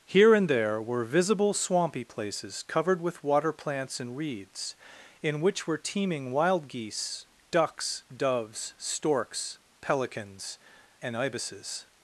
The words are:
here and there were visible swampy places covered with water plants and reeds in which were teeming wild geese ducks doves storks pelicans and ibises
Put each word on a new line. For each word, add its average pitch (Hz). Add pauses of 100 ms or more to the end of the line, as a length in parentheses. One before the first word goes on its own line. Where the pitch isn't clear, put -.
here 214
and 202
there 110
were 120
visible 185
swampy 170
places 104
covered 165
with 170
water 147
plants 139
and 123
reeds 131 (460)
in 151
which 196
were 233
teeming 160
wild 160
geese - (260)
ducks - (120)
doves 120
storks - (200)
pelicans 110 (440)
and 120
ibises 120 (180)